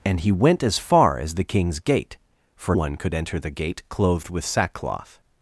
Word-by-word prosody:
And 95 -3 0
he 105 - +2
went 145 - +4
as 105 -9 +2
far - - +5
as 80 +1 -6
the 95 - -1
king's 85 -7 -1
gate, - - -1 0.4
for - - -1
one 70 -2 0
could 80 - -5
enter 80 0 -4
the 80 - -8
gate 80 +5 -6
clothed 90 -4 0
with 85 -1 -6
sackcloth. - - -3
85 Hz, 200 wpm, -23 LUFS, 80-95 Hz, 0.4 s, far